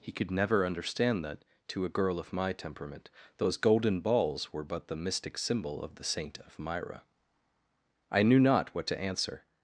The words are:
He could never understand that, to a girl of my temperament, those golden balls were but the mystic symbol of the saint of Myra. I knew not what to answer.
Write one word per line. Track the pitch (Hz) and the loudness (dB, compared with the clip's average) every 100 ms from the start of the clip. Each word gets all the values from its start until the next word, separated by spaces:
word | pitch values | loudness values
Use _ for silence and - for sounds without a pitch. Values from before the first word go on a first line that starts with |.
He | - | -12
could | - 92 | -6 -2
never | 95 101 107 | 0 2 2
understand | 90 87 - - 123 104 | 2 -2 -6 0 2 2
that, | 76 71 _ _ - | -4 -10 _ _ -10
to | 98 | -4
a | 92 | -2
girl | 98 95 85 | 0 0 0
of | - | -4
my | 92 95 | -4 -2
temperament, | 92 82 73 73 - - - - _ | -4 -10 -10 -12 -12 -18 -20 -20 _
those | 92 | -2
golden | 92 113 110 110 92 | 2 4 6 4 2
balls | 85 120 78 69 - | 2 2 2 -2 -8
were | 76 | -8
but | 76 85 - | -6 -6 -6
the | |
mystic | 80 90 - - - | -6 -4 -4 -8 -8
symbol | - 120 76 73 | -4 -2 -4 -6
of | 76 | -10
the | - | -10
saint | - - 73 - | -8 -6 -8 -12
of | - - | -18 -10
Myra. | 78 87 - - _ _ _ _ _ _ _ _ _ _ _ | -6 -6 -8 -12 _ _ _ _ _ _ _ _ _ _ _
I | 101 | 4
knew | 107 131 | 6 8
not | 131 120 - | 8 4 2
what | 87 - | -6 -4
to | - | -4
answer. | 95 92 - - _ _ | -4 -4 -6 -8 _ _